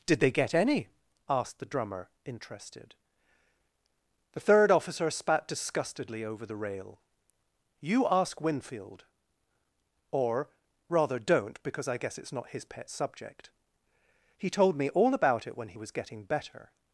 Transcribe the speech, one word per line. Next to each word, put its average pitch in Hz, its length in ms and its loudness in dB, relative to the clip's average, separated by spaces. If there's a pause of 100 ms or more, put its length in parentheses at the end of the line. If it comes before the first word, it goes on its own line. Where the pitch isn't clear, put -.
"Did 156 140 4
they 131 120 4
get 135 240 0
any?" 202 320 2 (420)
asked 131 300 -2
the 131 60 -12
drummer, 104 440 -6 (160)
interested. - 720 -16 (1400)
The 156 60 -6
third 208 320 8
officer 160 400 2
spat - 360 0
disgustedly 117 760 -6
over 110 220 -8
the 107 100 -10
rail. 101 440 -10 (800)
"You 226 280 0
ask 185 340 0
Winfield. 113 640 -6 (1040)
Or, 131 400 0 (400)
rather, 151 300 2
don't, 110 440 2
because - 240 -6
I 123 100 -2
guess 120 200 -6
it's - 160 -14
not 123 160 -8
his 135 160 -10
pet - 260 -16
subject. - 600 -8 (880)
He 190 140 -4
told 190 260 4
me 139 140 0
all 247 240 4
about 123 320 2
it 117 100 -10
when 113 120 -10
he 107 100 -16
was 107 160 -12
getting 110 320 -8
better. - 480 -6 (220)